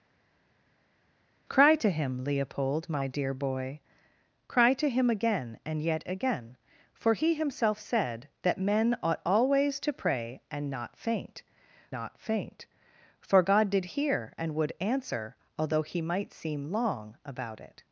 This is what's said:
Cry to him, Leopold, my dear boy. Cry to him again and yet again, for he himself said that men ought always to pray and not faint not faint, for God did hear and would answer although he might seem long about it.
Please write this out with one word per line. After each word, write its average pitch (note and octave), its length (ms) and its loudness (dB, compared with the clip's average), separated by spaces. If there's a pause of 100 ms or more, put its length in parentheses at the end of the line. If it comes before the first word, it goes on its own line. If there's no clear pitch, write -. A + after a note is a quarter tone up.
(1500)
Cry D4 280 8
to A3+ 140 2
him, C3 360 0
Leopold, C#3 640 0
my C#3 180 0
dear C3+ 260 -2
boy. C3 460 -4 (680)
Cry B3 260 4
to C#4+ 160 0
him A#3+ 200 2
again G3 540 0
and D#3 180 -2
yet D#3+ 240 -2
again, F3 520 -4 (360)
for A3+ 200 2
he D#4+ 220 2
himself B3+ 440 0
said B2+ 480 -2 (140)
that - 180 0
men G#3+ 420 2
ought E3 220 0
always C4+ 560 2
to C#4+ 140 -4
pray B2+ 480 -4 (100)
and D3 180 -4
not B2 280 -8
faint - 460 -6 (460)
not A#2+ 300 -8
faint, - 480 -6 (540)
for F#3 220 4
God G3+ 260 4
did F#3 280 -2
hear G3+ 420 -2
and D#3 160 -2
would D3+ 260 0
answer F3 560 -4 (220)
although D#3 240 0
he E3+ 180 -4
might F3 320 -4
seem D3+ 380 -4
long C#3+ 440 -4 (120)
about B2 340 -8
it. - 200 -18 (100)